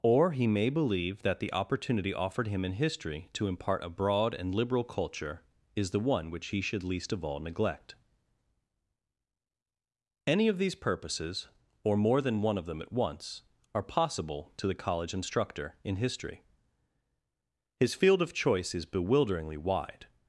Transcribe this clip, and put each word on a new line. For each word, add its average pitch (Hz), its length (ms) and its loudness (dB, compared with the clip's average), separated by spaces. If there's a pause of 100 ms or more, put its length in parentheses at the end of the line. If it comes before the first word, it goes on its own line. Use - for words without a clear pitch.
Or 135 280 6
he 127 160 2
may 107 220 4
believe 104 540 0
that 95 180 2
the - 120 -4
opportunity 98 640 0
offered 101 340 -2
him 95 160 -2
in 92 100 -2
history 90 600 -4
to 104 140 -2
impart 92 360 -2
a 87 60 -8
broad 101 440 2
and 92 220 -2
liberal 120 280 0
culture 78 580 -6 (340)
is 98 140 0
the 104 100 0
one 104 300 0
which 82 180 -8
he 101 140 -2
should 98 220 -4
least 90 280 -4
of 85 120 -4
all 73 160 -4
neglect. 82 560 -4 (2250)
Any 202 220 4
of 196 100 2
these 185 180 0
purposes, 82 720 -4 (360)
or 104 140 4
more 117 240 4
than 110 200 0
one 107 160 2
of 85 80 -4
them 80 160 -6
at - 120 -10
once, 98 480 -4 (320)
are 104 80 0
possible 80 760 -2
to 101 100 -2
the 92 80 0
college 87 380 -2
instructor 92 720 -4
in 98 140 -2
history. 98 460 -6 (1400)
His 120 140 4
field 190 280 6
of 160 120 -2
choice 95 420 2
is - 100 -4
bewilderingly 92 720 2
wide. 85 480 -4 (240)